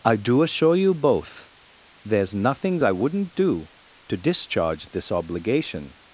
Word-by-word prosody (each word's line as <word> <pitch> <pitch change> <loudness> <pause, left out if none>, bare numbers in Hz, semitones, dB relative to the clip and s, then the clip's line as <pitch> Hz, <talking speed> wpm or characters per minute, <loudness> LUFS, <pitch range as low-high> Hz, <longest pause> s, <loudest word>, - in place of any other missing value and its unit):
"I 115 0 +5
do 120 +7 +2
assure 160 0 +4
you 190 +1 +4
both, 160 - -1 0.5
there's 105 -2 0
nothings 140 - 0
I 100 - +4
wouldn't 175 - -2
do 85 - 0 0.4
to - - -3
discharge 80 -2 -1
this - - -7
obligation. 85 - -3
120 Hz, 135 wpm, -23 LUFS, -, 0.5 s, I